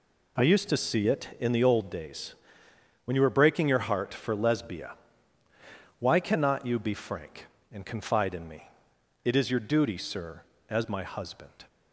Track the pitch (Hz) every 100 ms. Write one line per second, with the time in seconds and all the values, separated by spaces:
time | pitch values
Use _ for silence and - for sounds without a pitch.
0 | _ _ _ - 131 196 - 143 - 113
1 | 104 139 - - 120 120 127 117 98 90
2 | 78 69 - - _ - - _ _ _
3 | - 135 135 120 151 156 151 127 113 98
4 | 101 - - 104 113 117 - 85 67 -
5 | _ _ _ _ _ _ - - - _
6 | 123 170 180 185 143 135 123 120 107 101
7 | - 90 76 - - _ _ 104 95 110
8 | - 110 98 87 82 78 - _ _ _
9 | _ _ 123 131 113 123 107 151 135 90
10 | - 98 85 80 - _ _ 110 110 98
11 | 87 - 90 - 71 - - _ _